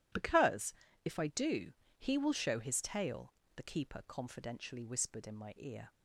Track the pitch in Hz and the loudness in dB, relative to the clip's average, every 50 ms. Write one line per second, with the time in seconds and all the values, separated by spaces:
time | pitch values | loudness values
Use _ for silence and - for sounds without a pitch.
0 | _ _ _ - - - - 330 277 - - 107 - - - - - - - _ | _ _ _ -2 0 6 8 8 8 8 4 2 -6 -6 -8 -10 -20 -20 -20 _
1 | _ 165 - - 160 151 - - 262 320 254 113 90 - - _ _ _ _ _ | _ -4 0 0 0 0 2 0 2 2 2 0 -2 -6 -14 _ _ _ _ _
2 | - - 269 285 277 302 285 - - 143 117 113 110 131 123 - - - - 208 | 0 2 2 4 4 4 2 4 2 2 2 2 0 0 -2 -2 -2 -2 -2 0
3 | 196 143 - - - - _ _ _ _ _ - - - - 165 135 - - - | 0 0 -2 -4 -8 -12 _ _ _ _ _ -12 -12 -4 -2 -2 -2 -2 -6 -12
4 | - - - - 127 120 - - 120 120 120 113 - - 131 123 117 110 123 - | -10 -8 -8 -6 -6 -6 -8 -8 -6 -6 -6 -6 -8 -8 -8 -8 -6 -6 -2 -2
5 | - - - 117 - 110 107 107 107 107 - - - 139 113 107 110 - _ _ | -4 -2 -4 -10 -8 -8 -10 -8 -10 -12 -12 -10 -10 -10 -10 -10 -12 -14 _ _